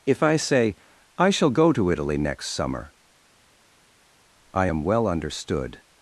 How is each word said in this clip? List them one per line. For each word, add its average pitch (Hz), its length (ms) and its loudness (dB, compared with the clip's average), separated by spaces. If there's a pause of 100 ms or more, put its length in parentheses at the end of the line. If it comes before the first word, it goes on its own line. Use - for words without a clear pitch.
If 135 160 2
I 156 120 4
say, 120 400 0 (440)
"I 180 100 4
shall 185 220 2
go 160 220 4
to 98 180 2
Italy 73 260 -2
next 73 300 -4
summer," 65 480 -6 (1600)
I 95 140 0
am 80 180 0
well 110 240 0
understood. 76 760 -4 (200)